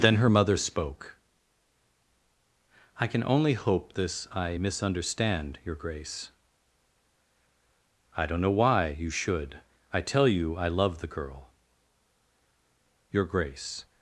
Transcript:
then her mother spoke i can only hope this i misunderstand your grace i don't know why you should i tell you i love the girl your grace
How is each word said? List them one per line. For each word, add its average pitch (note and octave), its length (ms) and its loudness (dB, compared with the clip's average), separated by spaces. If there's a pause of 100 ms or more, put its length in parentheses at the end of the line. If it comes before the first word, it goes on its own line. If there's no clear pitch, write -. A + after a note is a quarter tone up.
then A2 140 8
her A#2 160 4
mother G2+ 260 6
spoke - 600 -6 (1800)
i A#2+ 40 2
can A2+ 160 0
only C#3+ 300 4
hope G2+ 400 0
this - 400 -4
i F2 260 -4
misunderstand F2+ 1080 -2
your E2+ 80 -6
grace D#2 560 -10 (1900)
i D#2+ 120 0
don't E2 120 -2
know F#2+ 120 2
why G#2 380 4
you D#2 200 -6
should D#2 500 -4 (320)
i F2+ 100 0
tell C#3 260 2
you E2 280 0
i F2 120 -2
love F2 320 0
the - 80 -8
girl C#2 420 -10 (1600)
your G2 160 2
grace D#2+ 600 -4 (160)